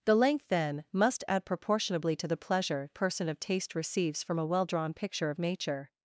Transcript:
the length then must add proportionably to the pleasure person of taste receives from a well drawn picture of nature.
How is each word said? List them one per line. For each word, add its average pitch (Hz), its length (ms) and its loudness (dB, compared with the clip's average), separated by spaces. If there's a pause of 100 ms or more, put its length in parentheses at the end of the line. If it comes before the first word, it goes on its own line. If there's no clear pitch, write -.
the 220 100 6
length 269 320 4
then 151 440 0
must 208 360 2
add 190 180 0
proportionably 170 680 0
to 160 120 -6
the 156 100 0
pleasure 156 520 -2
person 185 400 -2
of 151 100 -6
taste - 340 -4
receives 160 480 -2
from 170 160 -2
a 160 80 0
well 180 200 0
drawn 160 260 -2
picture 170 380 -4
of 147 80 -4
nature. 170 520 -4 (140)